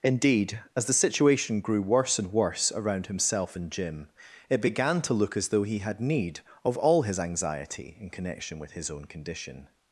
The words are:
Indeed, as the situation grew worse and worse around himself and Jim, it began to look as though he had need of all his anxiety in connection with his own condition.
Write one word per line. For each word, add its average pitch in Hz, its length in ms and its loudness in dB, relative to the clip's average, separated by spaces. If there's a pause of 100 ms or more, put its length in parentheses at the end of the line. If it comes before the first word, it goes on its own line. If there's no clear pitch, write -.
Indeed, 123 600 4 (120)
as 120 100 0
the 135 80 0
situation 139 680 4
grew 107 200 0
worse 120 360 2
and 98 160 -4
worse 101 380 2
around 101 340 -2
himself 95 500 -2
and 85 160 -8
Jim, 78 400 -6 (380)
it 127 140 2
began 135 400 0
to 135 120 0
look 104 220 2
as 101 120 -2
though 104 160 2
he 104 160 -2
had 101 200 -6
need 117 400 -2 (240)
of 123 140 0
all 160 240 4
his 98 160 -2
anxiety 85 840 -6
in 95 100 -12
connection 87 500 -8
with 76 120 -12
his 80 200 -8
own 73 140 -10
condition. 73 640 -12 (240)